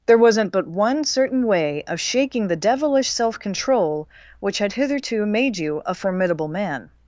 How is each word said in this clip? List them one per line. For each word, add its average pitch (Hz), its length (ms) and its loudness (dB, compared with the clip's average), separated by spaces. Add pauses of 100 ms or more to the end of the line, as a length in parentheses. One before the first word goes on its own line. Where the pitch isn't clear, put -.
There 233 100 8
wasn't 220 340 4
but 190 160 0
one 220 360 -2
certain 262 420 0
way 156 420 0
of 170 140 -6
shaking 247 480 -2
the 175 80 0
devilish 269 540 0
self 226 300 -2
control 180 680 0 (320)
which 196 200 -4
had 202 140 -2
hitherto 262 520 -2
made 220 320 0
you 151 280 -4
a 185 80 -4
formidable 180 540 0
man. 151 420 -6 (180)